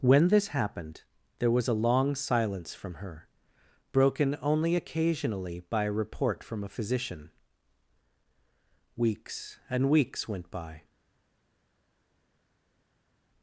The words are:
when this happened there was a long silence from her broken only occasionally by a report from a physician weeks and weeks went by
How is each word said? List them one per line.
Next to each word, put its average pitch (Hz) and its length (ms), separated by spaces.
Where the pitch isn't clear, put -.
when 139 280
this 208 180
happened 90 560
there 120 140
was 123 160
a 120 80
long 127 400
silence 107 580
from 90 220
her 82 320
broken 135 500
only 156 340
occasionally 120 960
by 107 160
a 104 80
report 107 500
from 104 220
a 98 60
physician 101 640
weeks - 640
and 127 220
weeks 151 360
went 95 240
by 80 340